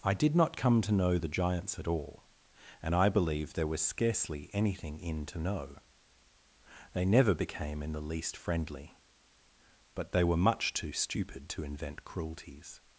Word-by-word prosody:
I 100 - +3
did 150 - +3
not 165 -1 +5
come 120 -3 +5
to 105 +1 -2
know 90 -3 +4
the 80 -2 -2
giants 90 +6 -1
at - - -8
all, 80 -3 -4 0.6
and 80 +2 -1
I 95 +3 +6
believe 80 -7 0
there 80 -4 -1
was 80 0 -1
scarcely 90 -10 0
anything 95 -7 -2
in 80 -3 -5
to 85 - -9
know. 80 -5 -4 1.1
They 90 - 0
never 105 +1 +6
became 75 -1 -5
in 75 +1 -5
the 75 - -5
least 80 +2 -4
friendly, 75 -4 -5 1.0
but - - -7
they 90 -1 +4
were 85 -1 +3
much 105 +7 +3
too - - -3
stupid - - -2
to 80 - -4
invent 75 0 -8
cruelties. 80 +1 -10
85 Hz, 165 wpm, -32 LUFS, 75-100 Hz, 1.1 s, I